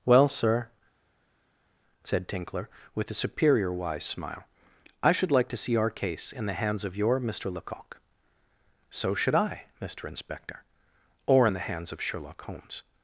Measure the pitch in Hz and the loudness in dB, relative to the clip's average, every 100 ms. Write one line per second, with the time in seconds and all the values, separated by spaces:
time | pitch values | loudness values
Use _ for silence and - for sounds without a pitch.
0 | - 123 143 - 113 117 120 _ _ _ | 8 6 6 2 2 0 -2 _ _ _
1 | _ _ _ _ _ _ _ _ _ _ | _ _ _ _ _ _ _ _ _ _
2 | - 95 90 92 87 92 107 - - - | -2 -2 -2 -6 -4 -6 -8 -16 -8 -6
3 | 104 - 113 - 156 127 92 90 87 78 | -2 -2 -2 2 4 4 2 -2 -4 -4
4 | - - 78 80 - _ _ _ - _ | -6 -8 -8 -10 -14 _ _ _ -20 _
5 | 151 180 175 135 120 113 - 113 110 - | 2 2 4 4 2 -4 0 2 2 -2
6 | 95 80 - 131 104 95 107 107 98 92 | -4 -4 -8 -6 -6 -2 -2 -2 -4 0
7 | 107 131 120 104 101 90 - - - - | 0 2 -2 -4 -4 -6 -8 -12 -12 -20
8 | _ _ _ _ _ _ _ _ _ - | _ _ _ _ _ _ _ _ _ -4
9 | 98 98 - 147 208 - - _ 98 - | -2 0 2 2 0 -6 -16 _ -10 -8
10 | 80 82 - 78 - - _ _ _ _ | -10 -12 -12 -12 -12 -16 _ _ _ _
11 | _ _ - 131 117 92 - 85 85 82 | _ _ 4 6 6 2 -4 -6 -6 -6
12 | - 87 73 - - 85 - - _ _ | -6 -8 -10 -12 -12 -12 -12 -16 _ _